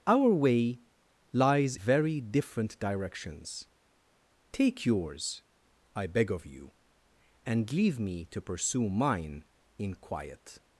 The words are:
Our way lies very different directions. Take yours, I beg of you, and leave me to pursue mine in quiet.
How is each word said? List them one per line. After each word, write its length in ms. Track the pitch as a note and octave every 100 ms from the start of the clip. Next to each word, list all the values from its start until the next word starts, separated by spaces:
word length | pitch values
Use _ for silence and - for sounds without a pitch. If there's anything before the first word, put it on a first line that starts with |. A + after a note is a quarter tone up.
| -
Our 260 | B3+ C4
way 460 | F3+ C#3 A#2+ A#2+ B2 _ _ _ _ _
lies 420 | B2 C3 C#3+ C#3
very 460 | B2+ G2 C#3 D#3 D#3
different 580 | A2 C3 - - A2 -
directions. 880 | G2+ G2 F#2+ - E2+ D2+ D#2 - - _ _ _ _ _ _ _ _
Take 340 | - C4+ -
yours, 580 | B2 G#2 D#2+ C#2+ - - _ _ _ _ _
I 120 | G#2+ F#2+
beg 240 | G2+ G#2+
of 140 | F2+
you, 280 | - C2+ C#2 _ _ _ _ _ _ _
and 260 | - A2+ G#2+
leave 260 | D#3 G#3+ B2+
me 300 | G2+ F2 E2
to 100 | G#2+
pursue 480 | - F2 - C3 A2
mine 560 | F#2+ C#3 G2 D#2 D2 - _ _ -
in 160 | G2+
quiet. 680 | F2+ - E2 D2 - - - _